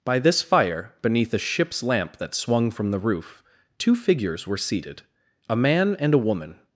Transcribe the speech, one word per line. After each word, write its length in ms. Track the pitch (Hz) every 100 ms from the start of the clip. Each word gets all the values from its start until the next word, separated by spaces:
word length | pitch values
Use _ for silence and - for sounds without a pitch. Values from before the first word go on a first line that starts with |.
By 140 | - 127
this 240 | 147 -
fire, 540 | - 180 95 80 95 _
beneath 280 | 120 117 113
a 40 | 107
ship's 460 | - - 165 -
lamp 340 | 120 117 85 -
that 160 | 85
swung 380 | - - 117 117
from 180 | 110 104
the 80 | 101
roof, 460 | 113 90 - - _ _ _ _
two 180 | -
figures 520 | 240 - 165 95 80 -
were 100 | 98
seated, 460 | - 98 76 73 _ _ _ _ -
a 80 |
man 400 | 113 135 165 202 202
and 180 | 147
a 20 | 147
woman. 420 | 107 95 78 85 _